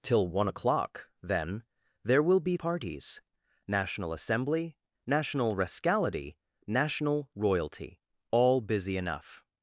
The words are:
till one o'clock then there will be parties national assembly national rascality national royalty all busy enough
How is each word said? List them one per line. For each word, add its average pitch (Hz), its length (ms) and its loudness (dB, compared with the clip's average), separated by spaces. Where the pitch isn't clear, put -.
till 107 240 2
one 95 200 0
o'clock - 680 -2
then 92 400 -2
there 131 200 4
will 180 180 4
be 175 160 -2
parties 143 680 -4
national 95 460 -2
assembly 139 680 -2
national 131 500 0
rascality 95 840 -2
national 147 680 0
royalty 90 680 0
all 127 300 6
busy 98 380 -2
enough 85 460 -6